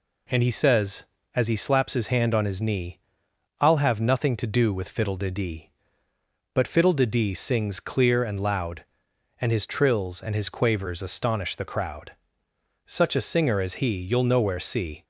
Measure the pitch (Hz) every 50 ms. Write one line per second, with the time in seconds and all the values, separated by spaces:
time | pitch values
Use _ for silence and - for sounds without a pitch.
0 | _ _ _ _ _ - 131 123 120 123 113 - - 143 123 110 104 98 - -
1 | - _ _ _ _ _ _ 127 113 117 113 104 - - 139 135 131 - - 127
2 | 110 - 127 123 120 117 110 110 104 101 95 95 107 110 104 95 87 87 - _
3 | _ _ _ _ _ _ _ _ _ _ _ _ 143 151 165 143 143 131 117 104
4 | 113 117 131 - - 139 123 - - 107 101 120 120 110 98 92 92 - - -
5 | 107 98 98 92 98 95 90 101 98 87 82 80 - _ _ _ _ _ _ _
6 | _ _ _ _ _ _ _ _ _ _ _ 135 123 - - 165 170 185 170 135
7 | 131 110 101 120 110 101 92 - - - 131 113 107 101 98 - _ - - 131
8 | 127 123 123 120 123 110 101 98 98 104 101 95 87 85 90 - - _ _ _
9 | _ _ _ _ _ _ _ _ 127 117 113 107 - - - - 147 135 120 107
10 | 95 90 90 - - 110 104 107 101 - - - 127 117 110 98 95 87 87 85
11 | 98 90 - - - 120 113 104 92 - - - 98 - - 107 95 82 76 76
12 | - - - _ _ _ _ _ _ _ _ _ _ _ _ _ _ - - -
13 | 175 - - 135 - - - 170 160 135 107 98 95 92 - - 139 123 104 92
14 | 90 92 117 123 127 120 123 127 110 98 90 90 - - - 120 92 80 73 -
15 | _